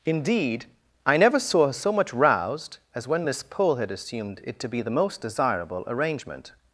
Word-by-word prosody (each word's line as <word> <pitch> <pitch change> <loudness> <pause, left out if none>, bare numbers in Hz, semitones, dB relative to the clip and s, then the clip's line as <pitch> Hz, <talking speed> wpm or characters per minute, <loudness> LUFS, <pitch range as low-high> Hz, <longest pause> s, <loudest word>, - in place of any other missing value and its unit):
Indeed, 160 - 0 0.4
I 135 +2 +6
never 235 - +7
saw 185 - +4
her 135 - -4
so 200 +11 -1
much 195 -9 0
roused 150 +3 +2 0.2
as 120 0 -8
when 160 +2 -1
Miss 140 0 -3
Pole 185 +3 +1
had 105 -5 -4
assumed 100 0 -8
it - - -10
to 130 - -5
be 120 0 -4
the 115 - -6
most 195 - 0
desirable 90 -5 -2
arrangement. 145 +2 -4
140 Hz, 185 wpm, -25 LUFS, 115-170 Hz, 0.4 s, never